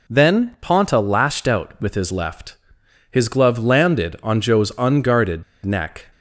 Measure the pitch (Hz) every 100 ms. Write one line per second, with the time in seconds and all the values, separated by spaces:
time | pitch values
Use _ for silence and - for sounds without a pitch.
0 | _ 120 151 208 240 - - 180 202 123
1 | 101 101 139 - 135 107 78 - 104 104
2 | 90 92 80 - - _ _ _ _ _
3 | _ 131 113 131 127 117 113 131 175 135
4 | 82 - 110 110 104 113 104 - 123 143
5 | 127 120 98 82 - _ 98 98 82 -
6 | - _